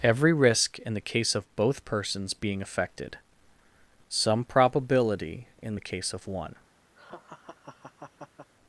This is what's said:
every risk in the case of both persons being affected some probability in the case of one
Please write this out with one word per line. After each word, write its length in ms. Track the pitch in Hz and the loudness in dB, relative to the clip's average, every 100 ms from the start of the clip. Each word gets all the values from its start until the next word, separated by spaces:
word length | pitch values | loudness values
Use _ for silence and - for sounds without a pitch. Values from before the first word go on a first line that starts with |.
every 300 | 120 117 156 | 4 4 4
risk 460 | 160 127 113 - - | 6 6 6 0 -4
in 160 | 117 | -6
the 60 | 107 | -6
case 340 | - 120 113 | -2 -2 0
of 100 | 107 - | -2 -4
both 300 | - 110 139 | 0 2 0
persons 480 | - 107 95 98 95 | -4 -4 -4 -6 -6
being 300 | - 104 98 | -6 -4 -4
affected 540 | 98 - 90 - 64 - _ _ _ _ _ _ _ _ _ | -6 -4 -4 -6 -14 -14 _ _ _ _ _ _ _ _ _
some 340 | - 110 110 | -2 2 2
probability 1000 | 123 135 127 147 127 131 117 98 80 101 120 _ | 2 4 4 4 2 2 4 0 -4 -10 -14 _
in 140 | 117 | -8
the 80 | 104 | -8
case 320 | - 92 - | -6 -8 -6
of 80 | 95 - | -8 -8
one 300 | 92 78 - _ _ _ _ - 151 - 156 - - - - 143 _ 147 _ 147 - 143 _ | -8 -8 -14 _ _ _ _ -20 -20 -20 -20 -20 -20 -20 -20 -20 _ -20 _ -20 -20 -20 _